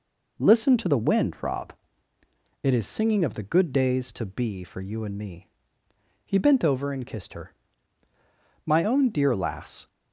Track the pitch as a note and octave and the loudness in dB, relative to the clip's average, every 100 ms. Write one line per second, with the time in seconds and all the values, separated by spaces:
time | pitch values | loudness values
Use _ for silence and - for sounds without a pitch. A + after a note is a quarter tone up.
0 | _ _ _ _ C3+ A#3 - B3 F3 C3+ | _ _ _ _ 4 6 6 2 2 2
1 | A#2+ A3 G#2 - C2+ C2 - - _ _ | 2 2 0 -4 -6 -6 -8 -18 _ _
2 | _ _ _ _ _ _ C#3 B2 - - | _ _ _ _ _ _ 0 0 -2 -2
3 | A3 G#3+ C#3+ A2 G#2 F3 E3+ C3 C3 C3 | 0 2 0 -4 0 0 2 0 0 0
4 | B2 - G#2 - A#2+ F#2+ F2 F#2+ F#2+ A2 | -4 -8 -8 -4 -4 -4 -10 -10 -6 -6
5 | G#2+ G2+ G#2 E2+ _ _ _ _ _ _ | -6 -6 -8 -10 _ _ _ _ _ _
6 | _ _ _ G3 C#4+ C#4 E3 C3 C#3 C3+ | _ _ _ 2 4 4 2 0 -2 -4
7 | B2 G#2+ - E2+ E2 _ _ _ _ _ | -6 -8 -10 -14 -14 _ _ _ _ _
8 | _ _ _ _ _ _ - D#3 F#3+ C#4 | _ _ _ _ _ _ 0 0 2 2
9 | C4 D3 C#3 G#2 E2 D#2 - - - _ | 2 2 0 0 -2 -6 -12 -16 -18 _
10 | _ | _